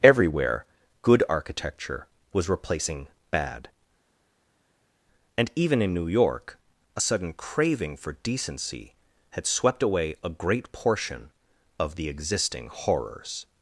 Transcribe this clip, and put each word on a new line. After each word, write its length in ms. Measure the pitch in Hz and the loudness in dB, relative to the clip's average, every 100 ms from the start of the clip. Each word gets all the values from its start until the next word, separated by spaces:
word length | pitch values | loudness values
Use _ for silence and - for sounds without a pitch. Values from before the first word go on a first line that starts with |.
Everywhere 600 | 131 131 85 73 64 58 - _ _ _ | 10 8 4 2 0 -2 -8 _ _ _
good 220 | 120 120 - | 6 6 6
architecture 800 | 78 - - 76 - - 64 - _ _ | 0 -4 -8 -8 -8 -10 -10 -10 _ _
was 160 | 98 90 | -4 0
replacing 600 | 90 - 82 - 73 71 _ _ | -2 -2 -4 -4 -8 -12 _ _
bad, 380 | 82 69 57 - _ _ _ _ _ _ _ _ _ _ _ _ _ _ _ _ - | -2 -2 -10 -18 _ _ _ _ _ _ _ _ _ _ _ _ _ _ _ _ -2
and 140 | 117 - | 0 0
even 260 | 170 131 | 2 2
in 100 | 98 | 2
New 140 | 87 82 | 0 0
York, 500 | 104 95 62 - - _ _ _ - | 4 4 2 -12 -20 _ _ _ -6
a 40 | |
sudden 340 | - 107 87 | -2 -2 -2
craving 640 | - - - 160 139 80 73 | -10 -6 0 0 0 -4 -6
for 220 | - 73 | -10 -8
decency 680 | 117 127 - 67 - 62 52 _ _ _ _ | -6 -6 -6 -8 -10 -10 -14 _ _ _ _
had 160 | - - | -6 -4
swept 340 | - 123 127 | 2 2 2
away 340 | 113 92 80 73 | 0 2 -2 -4
a 80 | 90 | -10
great 400 | 80 85 117 - | -4 -2 -2 -4
portion 560 | - 120 104 - 60 60 _ _ _ _ - | -2 0 0 -4 -10 -14 _ _ _ _ -4
of 160 | 78 78 | -4 -2
the 140 | 78 | -6
existing 580 | 71 78 101 - 65 58 | -6 -4 -2 -2 -6 -12
horrors. 760 | - - 78 53 - - - - _ | -6 -2 0 -2 -12 -14 -14 -16 _